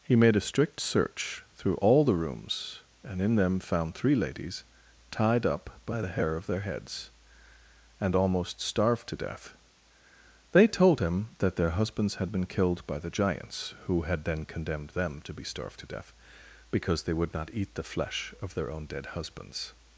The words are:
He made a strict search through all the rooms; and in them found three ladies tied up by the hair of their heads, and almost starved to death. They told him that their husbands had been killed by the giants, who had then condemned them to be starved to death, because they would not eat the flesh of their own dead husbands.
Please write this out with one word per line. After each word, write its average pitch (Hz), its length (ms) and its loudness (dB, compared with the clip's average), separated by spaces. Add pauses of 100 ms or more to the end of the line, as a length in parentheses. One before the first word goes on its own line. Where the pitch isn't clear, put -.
He - 140 4
made 113 200 8
a 101 60 6
strict - 380 0
search - 720 -2
through - 220 0
all 127 280 6
the 127 120 4
rooms; 69 680 -6 (200)
and 95 180 -6
in 110 140 4
them 92 240 4
found 85 340 -2
three 139 220 2
ladies - 480 -4 (480)
tied 113 340 2
up - 400 -2
by 117 160 -4
the 95 140 -6
hair 80 240 0
of 87 100 -8
their 95 140 -2
heads, 73 500 -8 (880)
and 95 160 0
almost 92 460 0
starved 113 480 0
to - 80 -6
death. - 380 -10 (960)
They 202 160 8
told 185 320 6
him 92 400 0
that 92 180 2
their 85 140 4
husbands 107 440 0
had 92 160 -4
been 92 160 -2
killed 90 400 0
by 76 120 -4
the 101 120 -6
giants, - 640 -2 (100)
who 87 180 2
had 80 220 -4
then 78 200 -2
condemned 78 460 -6
them 80 320 -4
to - 100 -12
be 76 100 -10
starved - 380 -10
to - 60 -16
death, - 260 -12 (580)
because 90 320 0
they 87 100 -2
would 82 200 0
not 78 200 -6
eat 98 220 -6
the - 80 -6
flesh - 580 -6
of 95 140 -10
their 67 160 -4
own 78 160 -8
dead 71 200 -8
husbands. - 680 -10 (220)